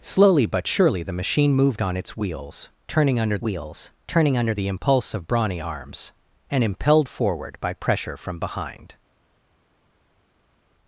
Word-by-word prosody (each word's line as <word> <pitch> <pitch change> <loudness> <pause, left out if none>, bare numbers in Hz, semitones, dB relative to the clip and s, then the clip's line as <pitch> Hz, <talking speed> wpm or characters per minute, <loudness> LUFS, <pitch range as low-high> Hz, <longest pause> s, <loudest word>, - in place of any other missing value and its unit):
Slowly 190 - +6
but - - -2
surely 85 - +3
the 90 - -7
machine 140 +11 +2
moved 135 -3 +3
on 95 -1 -1
its 95 - -6
wheels 80 -9 -6 0.2
turning 140 -6 +2
under 110 -2 0
wheels 90 -9 -6 0.2
turning 150 -6 +3
under 115 -2 +1
the 100 -2 -3
impulse 125 +5 +1
of 90 -6 -6
brawny 110 -8 0
arms 75 -4 -7 0.4
and 135 -3 +2
impelled 140 +8 +3
forward - - -3
by - - -3
pressure - - -2
from 85 -2 -8
behind. - - -8
110 Hz, 145 wpm, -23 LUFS, 90-135 Hz, 0.4 s, Slowly